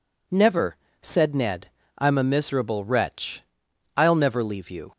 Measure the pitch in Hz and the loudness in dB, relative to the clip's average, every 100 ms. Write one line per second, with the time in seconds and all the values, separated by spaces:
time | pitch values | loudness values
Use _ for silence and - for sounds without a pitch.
0 | _ _ _ 185 214 175 90 - _ _ | _ _ _ 2 2 2 -4 -6 _ _
1 | - 180 156 139 117 90 - _ _ - | -4 0 2 0 -2 -4 -12 _ _ -2
2 | 143 139 131 143 143 135 113 104 101 123 | 0 2 2 0 0 -4 -2 -6 0 0
3 | 90 - - - _ _ _ _ _ - | 0 -6 -14 -14 _ _ _ _ _ 2
4 | 165 165 139 120 110 101 87 87 85 | 4 4 2 0 -4 -6 -8 -12 -12